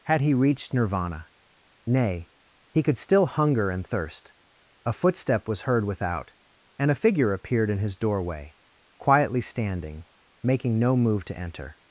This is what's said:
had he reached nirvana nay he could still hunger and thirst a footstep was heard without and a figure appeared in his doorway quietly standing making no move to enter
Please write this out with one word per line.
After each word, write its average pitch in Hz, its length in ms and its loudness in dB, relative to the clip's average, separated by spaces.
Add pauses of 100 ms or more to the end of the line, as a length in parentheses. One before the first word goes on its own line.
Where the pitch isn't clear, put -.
had 156 180 2
he 143 120 2
reached 135 400 2
nirvana 90 540 -2 (580)
nay 110 440 0 (420)
he 156 120 2
could 135 140 0
still 196 280 4
hunger 135 440 0
and 92 160 -4
thirst - 480 -6 (520)
a 113 80 -2
footstep - 540 0
was 107 140 -4
heard 117 240 0
without 90 480 -4 (440)
and 143 120 0
a 147 60 2
figure 143 400 2
appeared 110 360 0
in 104 100 -2
his 101 160 -2
doorway 87 600 -4 (420)
quietly 139 440 2
standing 85 640 -6 (380)
making 123 340 0
no 120 180 2
move 113 300 2
to - 120 -10
enter 82 420 -10 (120)